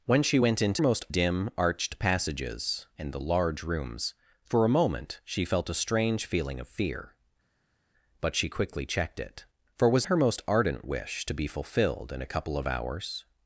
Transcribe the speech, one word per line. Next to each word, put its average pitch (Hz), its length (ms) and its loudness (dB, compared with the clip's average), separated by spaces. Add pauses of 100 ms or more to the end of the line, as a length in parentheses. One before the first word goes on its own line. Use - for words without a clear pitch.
When 139 180 4
she 143 160 4
went 117 260 4
into 101 200 2
most 131 260 2
dim, 90 500 2
arched - 420 0
passages, 69 880 -2 (120)
and 71 140 -6
the 69 80 -6
large 82 420 0
rooms, 71 500 -4 (320)
for 113 200 2
a 110 40 4
moment 113 560 0
she - 200 -4
felt 87 240 0
a 82 60 -4
strange 113 520 0
feeling 69 340 -4
of - 80 -12
fear, - 460 -6 (1080)
but 82 120 -2
she - 160 -2
quickly 73 360 -4
checked - 340 -4
it, - 260 -12 (320)
for 120 100 4
was 123 180 4
her 185 100 2
most 131 320 4
ardent 92 360 2
wish 64 420 -6
to 76 80 -4
be 73 120 -2
fulfilled 71 640 -2
in 65 120 -6
a 65 40 -8
couple - 300 -4
of 69 100 -2
hours? 64 600 -6 (180)